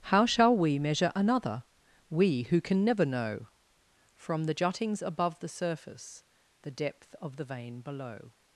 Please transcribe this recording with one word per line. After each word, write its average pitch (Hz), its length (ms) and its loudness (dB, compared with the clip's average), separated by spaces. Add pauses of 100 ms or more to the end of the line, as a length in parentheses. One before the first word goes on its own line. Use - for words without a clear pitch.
How 202 220 6
shall 240 300 6
we 156 240 2
measure 151 360 2
another, 196 480 0 (460)
we 156 340 2
who 170 180 2
can 190 220 0
never 208 220 2
know 117 420 -4 (640)
From 160 300 -4
the 156 100 0
juttings 196 480 -2
above 175 380 -4
the - 80 -10
surface - 760 -8 (400)
the 147 80 -12
depth - 500 -8
of 139 160 -10
the 151 80 -8
vein 120 360 -10
below? 127 520 -12 (220)